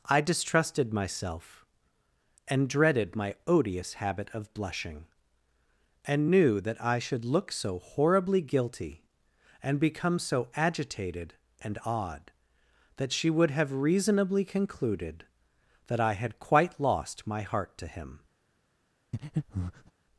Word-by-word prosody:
I 140 +1 +5
distrusted 160 -4 +2
myself, 95 -5 -5 0.8
and 135 0 +2
dreaded 155 +2 +3
my 100 -2 -3
odious 100 - +2
habit 100 0 -4
of 110 -1 -9
blushing, 85 -6 -7 1.0
and 150 +3 +2
knew 180 - +6
that 110 +1 -5
I 120 +1 +2
should 120 0 -4
look 165 +11 0
so 95 -6 -3
horribly 185 - +3
guilty, 120 - -3 0.6
and 140 +2 0
become 160 +3 +1
so 125 -8 -1
agitated 105 - -2 0.3
and 105 -2 -7
odd, 105 -9 -5 0.6
that 135 -1 -4
she 165 +4 +2
would 165 +1 +4
have 145 0 0
reasonably 195 +6 +3
concluded 110 - -4 0.6
that 120 0 -1
I 110 -1 +3
had 110 +1 -6
quite 155 +1 +4
lost 135 -4 -1
my 105 0 -4
heart 95 - -4
to - - -10
him. 70 +2 -14
130 Hz, 120 wpm, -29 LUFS, 100-160 Hz, 1.0 s, knew